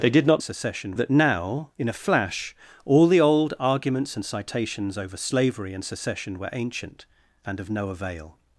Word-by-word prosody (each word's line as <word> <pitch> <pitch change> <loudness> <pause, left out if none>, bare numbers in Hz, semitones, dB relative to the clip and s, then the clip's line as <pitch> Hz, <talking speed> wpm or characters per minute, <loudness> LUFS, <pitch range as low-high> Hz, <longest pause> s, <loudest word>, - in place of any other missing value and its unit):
They 120 - +5
did 155 +4 +5
not 155 0 +5
secession 105 -5 -6
that 120 +6 -2
now, 140 - +2
in 115 - -1
a - - -4
flash, - - -1 0.3
all 150 +5 +8
the 180 0 +7
old 150 0 +4
arguments 135 +1 0
and 105 - -6
citations 105 -1 -5
over 95 -2 -8
slavery 125 -8 -1
and 95 0 -9
secession 95 -1 -6
were 95 - -7
ancient 120 -1 -7 0.4
and 100 0 -7
of 100 +2 -9
no 100 -2 -3
avail. 85 -4 -10
115 Hz, 175 wpm, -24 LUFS, 100-140 Hz, 0.4 s, all